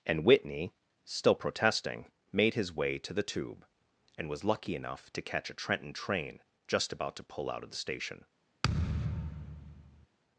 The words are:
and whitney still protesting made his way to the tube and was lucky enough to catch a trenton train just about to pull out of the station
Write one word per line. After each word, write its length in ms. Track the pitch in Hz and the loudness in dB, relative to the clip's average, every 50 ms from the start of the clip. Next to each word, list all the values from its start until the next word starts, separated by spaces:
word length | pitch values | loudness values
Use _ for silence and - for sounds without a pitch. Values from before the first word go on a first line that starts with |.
| _ | _
and 220 | - 85 80 78 | 2 0 4 8
whitney 480 | 104 139 - - 71 71 71 165 208 _ _ _ _ _ _ _ | 8 8 8 6 -2 -4 -4 -4 -6 _ _ _ _ _ _ _
still 320 | - - - - 123 98 | -10 -8 2 4 4 4
protesting 720 | - - 73 - - 110 110 107 - - 67 60 57 - - _ _ _ _ | 4 0 -4 0 4 4 4 4 2 -4 -4 -6 -6 -10 -14 _ _ _ _
made 240 | - 98 107 113 - | 4 4 4 6 4
his 180 | 117 98 87 82 | 2 -2 -2 0
way 240 | 78 71 69 69 | 0 0 0 0
to 160 | 69 - - 85 | -2 -6 -4 -2
the 100 | 101 101 | -2 -2
tube 420 | - - 90 69 58 52 50 - _ _ _ _ _ _ _ _ _ _ | -2 -2 -4 -4 -4 -8 -12 -16 _ _ _ _ _ _ _ _ _ _
and 120 | - 85 76 | -6 -4 -4
was 140 | 73 71 - | -4 0 2
lucky 320 | 104 110 - - - 87 | 2 0 2 0 -4 -4
enough 380 | 69 64 62 67 - - - | -4 -4 -6 -8 -8 -12 -10
to 80 | - 87 | -10 -8
catch 300 | - - - 78 - - | -8 -4 -4 -4 -4 -4
a 40 | 71 | -10
trenton 380 | - - - 104 - - 73 | -8 0 0 0 0 -2 -10
train 460 | 71 - - - 101 90 73 65 62 - _ _ _ _ _ | -8 -6 -2 0 0 0 -2 -6 -10 -14 _ _ _ _ _
just 260 | - - 98 - - | 0 2 2 2 0
about 220 | - - 73 69 - | -2 -4 -4 -4 -4
to 60 | - | -8
pull 280 | - - - - 71 64 | -14 -10 -6 -4 -4 -4
out 120 | 62 58 | -4 -6
of 80 | 58 58 | -8 -10
the 60 | - | -10
station 480 | - - - 69 62 - - - 50 - _ _ _ _ _ _ _ - - - - - - - - - - - - - - - - - - - - - - - - - - - - - _ _ _ _ _ _ | -8 -6 -6 -6 -6 -6 -8 -10 -12 -16 _ _ _ _ _ _ _ 0 2 2 2 2 2 2 0 0 0 -2 -2 -4 -4 -6 -8 -10 -10 -12 -14 -14 -16 -18 -18 -20 -20 -20 -20 -20 _ _ _ _ _ _